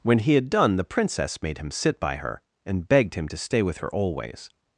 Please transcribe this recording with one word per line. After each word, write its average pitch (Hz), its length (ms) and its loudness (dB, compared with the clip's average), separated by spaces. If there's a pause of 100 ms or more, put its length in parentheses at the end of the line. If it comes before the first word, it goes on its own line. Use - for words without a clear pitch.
When 117 160 4
he 123 160 2
had 131 140 2
done 151 280 4
the 92 60 0
princess - 580 -2
made 78 180 -6
him 76 120 -8
sit - 280 -2
by 71 180 -2
her, 62 240 -8 (240)
and 92 220 -4
begged 135 280 4
him 78 140 -4
to 92 100 -8
stay 113 260 0
with 87 160 -2
her - 120 -6
always. 80 580 -6 (280)